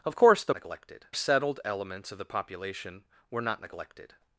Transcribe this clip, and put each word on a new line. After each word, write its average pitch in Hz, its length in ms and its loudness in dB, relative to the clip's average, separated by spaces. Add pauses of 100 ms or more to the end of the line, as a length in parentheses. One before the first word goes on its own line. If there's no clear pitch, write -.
Of 156 120 -4
course 226 280 8
the - 120 0
neglected - 600 -10
settled 139 520 0
elements 98 460 -6
of 98 80 -14
the 95 80 -10
population 95 800 -10 (260)
were 117 120 -4
not 113 180 -4
neglected. - 540 -14 (240)